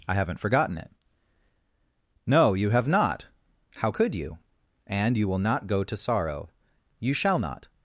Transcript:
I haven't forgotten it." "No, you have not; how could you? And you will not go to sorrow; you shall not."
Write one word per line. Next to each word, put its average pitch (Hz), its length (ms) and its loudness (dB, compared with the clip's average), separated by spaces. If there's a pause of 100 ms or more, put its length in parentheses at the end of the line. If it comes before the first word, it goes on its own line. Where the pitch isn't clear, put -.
I 92 60 0
haven't 92 260 0
forgotten 107 400 0
it." - 140 -12 (1300)
"No, 127 280 4
you 101 180 2
have 120 160 2
not; 147 400 0 (500)
how 110 140 0
could 190 260 0
you? 76 220 -8 (500)
And 107 300 0
you 107 100 2
will 92 100 0
not 104 300 -2
go 98 160 0
to 104 120 -6
sorrow; 82 540 -2 (500)
you 127 140 -2
shall 185 260 0
not." 69 280 -6 (160)